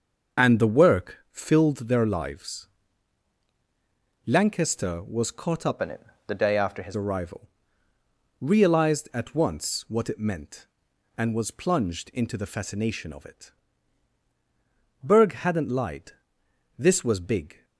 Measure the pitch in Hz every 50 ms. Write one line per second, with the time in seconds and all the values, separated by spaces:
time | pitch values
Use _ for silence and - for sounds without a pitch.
0 | _ _ _ _ _ _ _ 143 127 123 120 107 117 110 104 135 175 175 113 92
1 | - - - - _ _ _ - - - 156 156 160 151 139 - 120 110 123 120
2 | 113 107 101 85 73 71 71 - - - - - - _ _ _ _ _ _ _
3 | _ _ _ _ _ _ _ _ _ _ _ _ _ _ _ _ _ _ _ _
4 | _ _ _ _ _ 113 123 175 208 214 208 - 160 - - - - 90 85 85
5 | 95 117 110 113 117 - - - - 175 165 - - 151 - - 92 80 - -
6 | _ - _ _ _ - 104 95 110 101 104 104 101 95 - - 92 101 95 107
7 | 101 101 95 92 87 87 - - - _ _ _ _ _ _ _ _ _ _ _
8 | _ _ _ _ _ _ _ _ 127 139 202 220 202 170 165 160 156 156 156 143
9 | - - - 120 117 - - 147 165 113 78 76 - - - - - _ 110 117
10 | 113 - - - 107 107 98 80 73 _ - - - _ _ _ _ _ _ _
11 | _ _ _ - 113 117 110 113 110 - _ - - 175 180 156 104 87 85 -
12 | - - _ 127 117 - - 98 101 - - 110 101 - - 101 110 113 101 -
13 | - 80 73 73 - - - _ - - _ _ _ _ _ _ _ _ _ _
14 | _ _ _ _ _ _ _ _ _ _ _ _ _ _ _ _ _ _ _ _
15 | 131 135 202 220 220 180 - - - 185 170 165 147 - 123 131 123 87 73 69
16 | _ - _ _ _ _ _ _ _ _ _ _ _ _ _ - 127 180 185 -
17 | - 120 107 92 87 95 117 92 - 82 - _ _ _ _